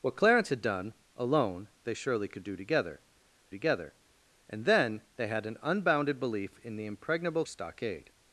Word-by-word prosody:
What - - -1
Clarence 225 +1 +7
had 135 -5 -1
done 105 +2 -2 0.2
alone 120 -7 +1
they 115 - -3
surely 105 -1 -1
could 100 +1 -13
do 100 0 -7
together 95 +1 0 0.5
together, - - -1 0.5
and 110 +2 -9
then 110 -2 +5 0.2
they 120 - -1
had 110 0 -3
an 110 - -7
unbounded 150 -5 +3
belief 105 -7 -4
in 115 -2 -9
the 110 - -7
impregnable 160 - -1
stockade. - - -8
115 Hz, 160 wpm, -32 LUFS, 105-150 Hz, 0.5 s, Clarence